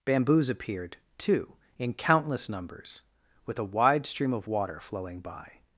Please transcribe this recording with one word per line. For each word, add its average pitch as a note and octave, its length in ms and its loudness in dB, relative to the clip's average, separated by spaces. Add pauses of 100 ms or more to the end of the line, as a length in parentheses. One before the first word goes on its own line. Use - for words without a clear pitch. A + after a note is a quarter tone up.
Bamboos C3+ 460 4
appeared, F#2 480 -6 (220)
too, - 380 0 (200)
in B2 160 -2
countless D3+ 560 2
numbers, F2+ 520 -10 (440)
with A2+ 140 -6
a A2+ 40 -2
wide A#2+ 440 4
stream C3 260 0
of G#2+ 160 -4
water G2 320 -2
flowing F2+ 400 -8
by. E2 400 -14 (180)